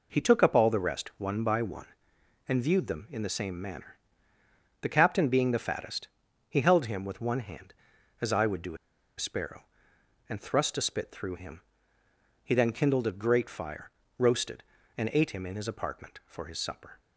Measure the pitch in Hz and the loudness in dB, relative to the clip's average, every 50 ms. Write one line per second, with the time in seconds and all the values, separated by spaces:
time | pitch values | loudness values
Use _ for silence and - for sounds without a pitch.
0 | _ _ - 151 - - 240 - - 151 - 127 113 113 110 101 90 85 69 - | _ _ -2 0 6 6 6 6 6 6 6 6 6 6 4 2 0 -2 -2 -4
1 | - - _ _ 101 95 101 107 113 110 107 113 117 95 76 71 - - - _ | -8 -12 _ _ -4 -2 -2 0 0 0 0 0 -2 -4 -6 -10 -12 -16 -20 _
2 | _ _ _ _ _ _ _ _ _ - 131 127 120 147 185 196 131 104 87 76 | _ _ _ _ _ _ _ _ _ -2 -2 0 2 2 0 0 0 -2 -6 -6
3 | 104 - 147 113 107 95 - - 107 98 92 87 95 101 87 67 - - - _ | -8 -10 -8 -6 -6 -4 -4 -4 -4 -4 -4 -6 -8 -8 -10 -10 -14 -18 -20 _
4 | _ _ _ _ _ _ _ _ _ _ _ _ _ _ _ _ - 127 - 151 | _ _ _ _ _ _ _ _ _ _ _ _ _ _ _ _ -6 0 4 6
5 | 160 175 - 196 165 127 120 131 127 127 120 113 - - 82 - - - - - | 4 6 6 2 2 4 4 4 4 4 0 0 -2 -4 -6 -6 -6 -10 -12 -12
6 | - _ _ _ _ _ _ _ _ _ - 147 113 175 185 170 131 110 110 95 | -12 _ _ _ _ _ _ _ _ _ -2 2 4 6 4 4 4 0 -6 -4
7 | 98 98 95 - 117 117 117 131 110 101 82 - - - - _ _ _ _ _ | -4 -6 -6 -4 -4 -2 -2 -4 -4 -8 -12 -14 -14 -20 -20 _ _ _ _ _
8 | _ _ _ _ - 113 110 98 110 110 98 87 87 90 80 - _ _ _ _ | _ _ _ _ -2 0 2 2 2 2 0 -4 -6 -8 -10 -10 _ _ _ _
9 | _ _ _ - - - - 104 85 - - - _ _ _ _ _ _ _ _ | _ _ _ -10 -10 -6 -6 -6 -6 -6 -10 -16 _ _ _ _ _ _ _ _
10 | _ _ _ _ _ _ 117 107 - - - 135 151 - - 135 - - _ 107 | _ _ _ _ _ _ -10 -10 -6 0 0 2 2 0 -4 -4 -6 -4 _ -6
11 | - - - - - 95 90 85 90 82 73 78 _ _ _ _ _ _ _ _ | -8 -8 -10 -10 -8 -8 -8 -8 -10 -14 -16 -16 _ _ _ _ _ _ _ _
12 | _ _ _ _ _ _ _ _ _ - 123 120 120 117 113 - 151 143 135 131 | _ _ _ _ _ _ _ _ _ 0 2 2 2 2 0 0 2 2 2 2
13 | 113 110 92 98 104 117 120 123 - - - - 85 76 76 - - - _ _ | 0 -2 -4 -2 2 2 2 2 2 -2 -8 -8 -8 -8 -8 -12 -14 -20 _ _
14 | _ _ _ - 123 120 123 - - - - - - _ _ _ _ _ _ - | _ _ _ 2 2 4 4 2 -2 -6 -10 -14 -16 _ _ _ _ _ _ -6
15 | 110 110 - 151 160 - - 95 92 90 95 107 101 113 104 - - 76 69 - | -4 0 2 2 0 2 -2 -8 -8 -6 -6 -6 -6 -6 -6 -4 -6 -6 -6 -8
16 | - - _ - _ _ - - 80 80 82 - - - - _ - - - _ | -16 -18 _ -20 _ _ -12 -12 -12 -10 -8 -8 -8 -8 -8 _ -16 -20 -20 _
17 | _ _ _ | _ _ _